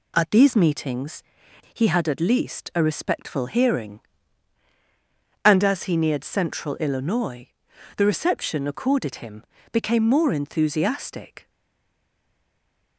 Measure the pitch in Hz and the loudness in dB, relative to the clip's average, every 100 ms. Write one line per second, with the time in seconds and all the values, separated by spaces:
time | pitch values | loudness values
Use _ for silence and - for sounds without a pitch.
0 | _ - 165 214 277 220 165 143 139 123 | _ -4 2 6 6 6 2 2 -4 -6
1 | 143 - _ _ _ - _ - 226 175 | -6 -12 _ _ _ -20 _ 0 2 2
2 | 160 135 175 240 123 - - 175 156 - | 0 0 0 0 -2 -10 -6 0 0 -2
3 | - 170 - 139 127 233 254 143 107 104 | -4 -4 -4 -6 -2 0 0 0 -6 -14
4 | _ _ _ _ _ _ _ _ _ _ | _ _ _ _ _ _ _ _ _ _
5 | _ _ _ _ 214 190 196 190 - 165 | _ _ _ _ 4 4 2 -2 -2 0
6 | 160 147 - 208 165 - 151 - 147 135 | 0 -2 -4 -4 -4 -4 -8 -4 -4 -2
7 | 139 240 190 123 - _ _ - - - | -2 -2 -4 -8 -18 _ _ -20 -18 0
8 | 202 185 339 370 - 151 139 - 262 277 | 0 2 0 -2 -2 -4 -4 -4 0 0
9 | 139 - 113 107 _ _ _ 226 - 226 | -2 -8 -14 -14 _ _ _ -4 0 2
10 | 226 285 320 156 143 - 156 151 185 262 | 4 4 2 0 -2 0 0 0 -2 -2
11 | - 120 95 - _ _ _ _ _ _ | -10 -14 -16 -20 _ _ _ _ _ _
12 | _ _ _ _ _ _ _ _ _ | _ _ _ _ _ _ _ _ _